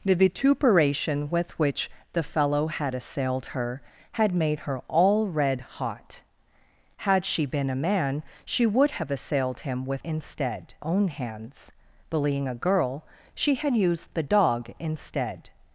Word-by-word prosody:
The 190 -1 +4
vituperation 175 - +4
with 170 +1 -2
which 145 -3 +1 0.2
the 170 - +1
fellow 145 0 +1
had 150 -4 -3
assailed 130 0 -2
her 125 0 -4 0.3
had 215 -4 +2
made 155 -3 +1
her 135 -3 -4
all 200 +6 +4
red 140 -7 0
hot. 130 - -8 0.8
Had 195 -2 +2
she 160 -6 +1
been 140 0 -2
a 130 - -2
man 150 -2 0 0.2
she 240 - +2
would 270 +7 +4
have - - -5
assailed 135 -2 0
him 130 -2 -4
with 135 0 -3
instead 140 - -3
own 185 +6 +2
hands; 120 -5 -8 0.4
being 145 -3 0
a 125 - -3
girl 150 -1 0 0.3
she 285 -2 +2
had 285 -3 0
used 175 -6 +1
the 160 - 0
dog 135 - +2
instead. 155 -2 -3
150 Hz, 145 wpm, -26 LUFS, 135-185 Hz, 0.8 s, The